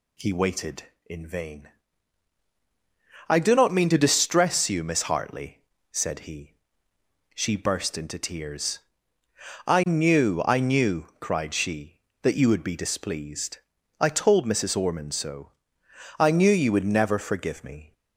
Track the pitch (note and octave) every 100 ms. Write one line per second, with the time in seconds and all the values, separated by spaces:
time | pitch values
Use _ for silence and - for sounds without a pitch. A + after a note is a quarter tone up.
0 | _ _ G#2 F2+ F#2+ F2+ D#2+ C#2 - _
1 | _ F2 D#2+ F2 D#2+ D2 D2 _ _ _
2 | _ _ _ _ _ _ _ _ _ _
3 | _ - - E3 E3 B3+ B3 F#3 E3+ D#3+
4 | C#3 - - F3 F3 - - F#2 D#2+ E2
5 | - D2+ G#1 - C#2+ _ _ _ _ -
6 | - D2 - D2+ D2 _ _ _ _ _
7 | _ _ _ - - G#2 G2+ F#2 - -
8 | D#2+ F2 - F2 D2+ D2 - - _ _
9 | _ _ _ _ - - - F3 F3+ D#3+
10 | E3 D#3+ A#2 E2 - B2+ B2+ C3+ A#2 E2+
11 | - _ - E2+ D#2 - - D2+ D2 _
12 | _ _ B2 D3+ B2+ G2 F#2 E2+ F2 -
13 | G#2 D#2+ D2 D2 - - _ _ _ _
14 | D#3 - - G3+ A#2+ G#2 G2 G2+ F#2+ E2
15 | D2+ - D2+ C#2+ C#2+ _ _ _ _ -
16 | - - D#3 E3 G3 G3+ B2+ G2+ F#2+ G#2
17 | G#2+ G#2 - G2 E2 C#2+ C2 D2 D2+ _
18 | _